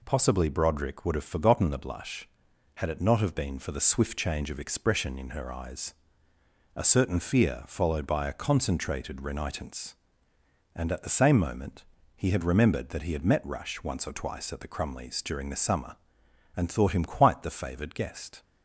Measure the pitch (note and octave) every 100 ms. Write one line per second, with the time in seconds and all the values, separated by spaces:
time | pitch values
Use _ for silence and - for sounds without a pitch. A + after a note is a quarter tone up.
0 | - C3 - G2 D#2+ C#2+ D#2+ D2 C#2 -
1 | F2 D2+ - E2+ G#2 A#2+ F2 C2+ C2 -
2 | - - - _ _ _ _ - E2 D2+
3 | F#2+ A2+ G2+ - C#2 C2+ - C#2+ - -
4 | A2 - F2 D2+ D2 C2+ C#2+ - A2+ G#2+
5 | C#2+ C2 B1+ B1+ B1+ B1+ B1+ B1+ - _
6 | _ _ _ _ _ _ _ - - B2+
7 | C3 F2 - C3 F2 B1 - - E2+ D#2+
8 | C#2 D2+ C#2+ - - C#3+ - E2+ - C#2
9 | - C2+ C#2+ C#2+ D2 - C2+ - - -
10 | _ _ _ _ _ _ _ - E2 E2
11 | - - C3+ C3 D2 B1 C2 - - _
12 | _ _ F#2+ F#2+ E2+ F2+ A#2 C#2+ B1 D#2+
13 | D2+ D2+ F2 D3 C#2+ C2+ - - D2+ C2
14 | C#2 C2+ - - - - - - D#2 B1+
15 | B1 - - C#2+ C#2 C2+ - F2 B1+ -
16 | _ _ _ _ _ - F2 - G2+ F2
17 | E2 - C#3 C#2+ D#2+ - C2+ B1+ D2+ -
18 | G#2 - - - _ _